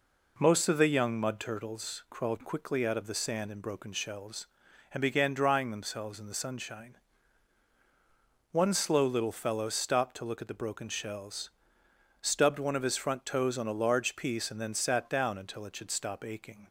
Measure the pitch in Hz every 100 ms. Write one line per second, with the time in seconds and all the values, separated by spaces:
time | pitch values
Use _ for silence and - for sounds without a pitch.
0 | _ _ _ - 151 165 - 151 156 143
1 | 120 113 110 107 - 107 113 110 - -
2 | - - 117 113 - 156 - 139 117 113
3 | 104 101 - 110 104 101 104 98 107 95
4 | - 101 101 - - _ _ - _ 135
5 | 135 143 143 135 139 139 127 107 98 113
6 | 107 104 104 101 131 127 - 110 117 131
7 | _ _ _ _ _ _ _ _ _ _
8 | _ _ _ _ _ 165 190 190 - 151
9 | 135 123 113 - 120 110 110 - - 127
10 | 127 - 117 117 117 107 113 107 113 -
11 | 110 104 101 - - _ _ _ _ _
12 | _ _ - - 147 143 139 139 127 -
13 | - 135 - 131 127 123 110 107 113 123
14 | 120 - 143 113 - 107 110 107 - 123
15 | - 139 127 98 98 113 104 - 104 -
16 | 110 98 117 110 - 107 101